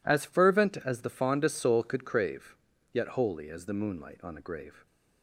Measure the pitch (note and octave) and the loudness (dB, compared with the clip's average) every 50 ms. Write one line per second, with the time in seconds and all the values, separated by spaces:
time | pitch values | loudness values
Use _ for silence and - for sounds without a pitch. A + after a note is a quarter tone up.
0 | _ - D3 D3 - - _ E3+ F3+ G3 F#3 G#3 G#3 G3 - D3+ - C3 B2 A2+ | _ 2 2 2 0 -2 _ 6 6 6 6 4 2 2 0 -4 -4 -4 -6 -4
1 | - B2 - - C3 C3 C#3 D3 D3 D3+ - - - C3 A#2 A#2 A2+ - - - | -6 -10 -4 -2 0 0 2 2 0 0 -2 2 2 4 4 4 2 0 -6 -6
2 | - - - A#2+ G2 D#2+ C2+ - - - - _ _ _ _ _ _ _ _ A#2+ | -6 -2 0 0 0 0 -4 -8 -14 -20 -20 _ _ _ _ _ _ _ _ -4
3 | A2 - - C3 B2 G#2+ F2 D2+ D2+ D2+ D#2+ E2+ F2 G#2 G#2 G2+ G#2+ G#2 F#2 D#2+ | -4 -2 -2 0 0 0 -2 -6 -8 -10 -10 -10 -8 -6 -4 -2 -2 -4 -4 -6
4 | C#2+ - - - - F2+ D#2+ D2 - - E2+ D2+ C2+ D2+ - - _ _ _ _ | -10 -14 -16 -14 -12 -12 -12 -12 -10 -10 -8 -8 -10 -14 -18 -20 _ _ _ _
5 | _ _ _ _ | _ _ _ _